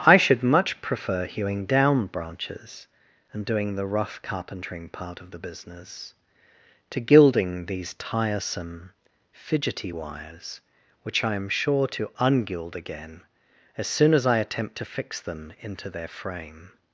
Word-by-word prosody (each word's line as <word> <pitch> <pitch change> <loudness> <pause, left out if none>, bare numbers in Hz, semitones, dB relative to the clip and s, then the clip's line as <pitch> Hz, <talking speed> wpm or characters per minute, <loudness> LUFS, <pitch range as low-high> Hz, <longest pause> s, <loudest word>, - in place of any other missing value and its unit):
"I 170 +4 +12
should 135 -10 +5
much 155 +10 +3
prefer 95 -7 -3
hewing 100 -2 -4
down 135 -4 +4
branches, 85 -1 -9 0.5
and 105 -1 -7
doing 105 -2 -2
the 100 0 -3
rough 105 +1 -3
carpentering 90 -3 -8
part 90 -1 -11
of 90 - -18
the 85 - -13
business, 85 +1 -13 0.7
to - - -4
gilding 115 - +7
these 90 -3 -6
tiresome, 95 -5 -4 0.4
fidgety 145 - -3
wires, 80 0 -11 0.4
which - - 0
I 110 -2 -1
am 100 0 -6
sure 140 +2 +2
to 110 - -6
ungild 100 -11 0
again 80 +1 -11 0.5
as - - -4
soon 150 +1 +5
as 135 -4 +4
I 120 -2 +5
attempt 110 0 -4
to - - -6
fix - - -7
them 80 -1 -10
into 100 -4 -10
their 85 -1 -8
frame." 80 -4 -11
100 Hz, 140 wpm, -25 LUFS, 85-120 Hz, 0.7 s, I